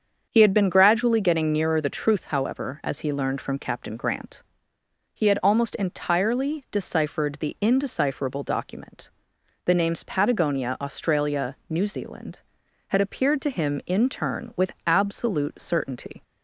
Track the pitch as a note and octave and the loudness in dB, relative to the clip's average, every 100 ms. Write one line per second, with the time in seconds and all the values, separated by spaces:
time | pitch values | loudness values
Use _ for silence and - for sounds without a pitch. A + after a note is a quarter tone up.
0 | _ _ _ A3+ G#3+ G3+ G3 F#3+ G3 A3+ | _ _ _ 6 6 6 4 6 6 6
1 | A#3+ A3+ F#3 E3 D#3 D3+ D#3+ D#3+ D3 - | 2 2 2 2 2 2 2 0 0 0
2 | - G#3+ - C#3 - - A2+ D3 D3+ D3 | 0 0 0 -2 -2 -4 -6 -6 -6 -4
3 | D3+ C#3+ C3+ C3+ - C3+ - B2 A2 A#2 | -4 -2 -2 -2 -4 -4 -4 -6 -6 -6
4 | B2 G2 - - _ _ _ _ _ _ | -4 -4 -10 -20 _ _ _ _ _ _
5 | _ _ G#3 G3+ G3+ A3 A#3 - F#3 - | _ _ 0 2 2 2 0 -2 -4 -4
6 | - F3 G#3 B3 C#4 D4+ _ G#3 - E3 | -2 0 2 0 -2 -4 _ -6 -2 0
7 | D3+ - D3 C#3+ D3 - G#3 C4 C#4 - | 0 -2 -4 -2 -6 -2 0 2 0 -2
8 | C#3+ - C3 C#3 C#3 A#2 - C#3 - - | -2 0 -4 -4 -2 -4 -4 -14 -14 -18
9 | - _ _ _ _ _ - F3 E3 E3+ | -20 _ _ _ _ _ 0 2 2 -2
10 | - - G#3 A3 D3+ C#3 B2 C3 C#3 - | -4 -2 0 2 0 0 -2 -4 -6 -4
11 | - D3+ D3 C#3+ C3 D3 _ E3 G#3 - | 0 2 0 -2 -4 -6 _ -2 -2 -4
12 | - - G1+ - _ _ _ _ _ G3 | -8 -12 -14 -14 _ _ _ _ _ 0
13 | G3 - C4+ D4 D4 G#3+ D3+ C#3+ - F#3 | 0 0 0 2 -2 0 -2 -2 -2 0
14 | B3+ - C#3+ A#2 - - F#3 - - E3+ | 0 0 -4 -4 -6 -2 -2 0 0 2
15 | G3+ - A#3 E3 C#3+ - - E3 - B2+ | 2 -2 -2 0 -2 -6 -2 -2 -2 -8
16 | - - _ _ | -10 -16 _ _